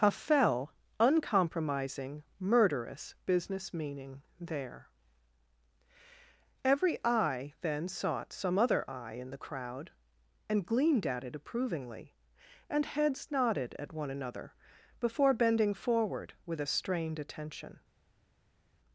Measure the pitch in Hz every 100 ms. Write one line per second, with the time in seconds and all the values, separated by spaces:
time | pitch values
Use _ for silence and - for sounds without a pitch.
0 | 208 - - 294 190 123 143 _ _ _
1 | 240 320 - 202 170 175 156 139 135 -
2 | 135 147 - _ 190 240 202 139 117 139
3 | - - - 180 - 190 - 165 151 143
4 | 135 135 _ _ 170 151 127 123 127 _
5 | _ _ _ _ _ _ _ _ _ _
6 | - - - _ _ _ 262 277 370 -
7 | - 240 165 127 143 _ 160 147 165 -
8 | 180 123 - - 185 185 240 180 - 131
9 | 117 120 127 139 - 139 123 127 170 _
10 | _ _ _ _ - 214 180 233 311 262
11 | 151 123 127 147 - 233 254 160 123 104
12 | - _ _ _ - - _ 302 294 294
13 | 302 269 - 285 247 165 123 - 143 156
14 | 143 139 127 - - _ - - _ _
15 | 233 - 277 233 226 226 208 202 - 233
16 | 214 127 87 - - 160 143 - - 175
17 | 160 156 147 - 151 - - - _ _
18 | _ _ _ _ _ _ _ _ _